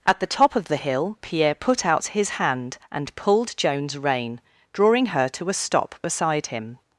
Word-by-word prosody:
At 190 Hz, -, +4 dB
the 185 Hz, -, -3 dB
top 280 Hz, 0 st, +5 dB
of 235 Hz, -7 st, 0 dB
the 150 Hz, -3 st, -2 dB
hill, 145 Hz, +10 st, -2 dB
Pierre 155 Hz, -3 st, +1 dB
put 255 Hz, +7 st, 0 dB
out 165 Hz, +5 st, +1 dB
his 205 Hz, -1 st, +2 dB
hand 125 Hz, 0 st, -2 dB
and 145 Hz, -1 st, -6 dB
pulled 215 Hz, +3 st, +1 dB
Joan's 145 Hz, 0 st, -1 dB
rein, 125 Hz, -4 st, -2 dB, 0.3 s
drawing 230 Hz, +5 st, +5 dB
her 135 Hz, -, +1 dB
to 175 Hz, +8 st, -7 dB
a -, -, 0 dB
stop -, -, 0 dB
beside 160 Hz, -3 st, -1 dB
him. 115 Hz, 0 st, -9 dB
155 Hz, 190 wpm, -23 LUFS, 135-200 Hz, 0.3 s, top